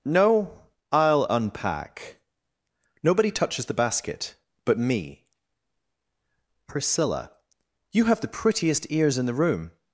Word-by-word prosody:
No! 200 +7 +4 0.4
I'll 155 -1 +5
unpack; 115 -3 -4 0.9
nobody 205 +6 +4
touches 130 - -2
the - - -5
basket 120 -2 -2 0.3
but - - +3
me. 115 - -3 1.4
Priscilla, - - -1 0.6
you 230 +2 +3
have 225 -1 +3
the - - -4
prettiest 165 -9 0
ears 150 -3 +2
in 125 - -1
the 120 - -2
room. 120 - -1
150 Hz, 110 wpm, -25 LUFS, 120-195 Hz, 1.4 s, I'll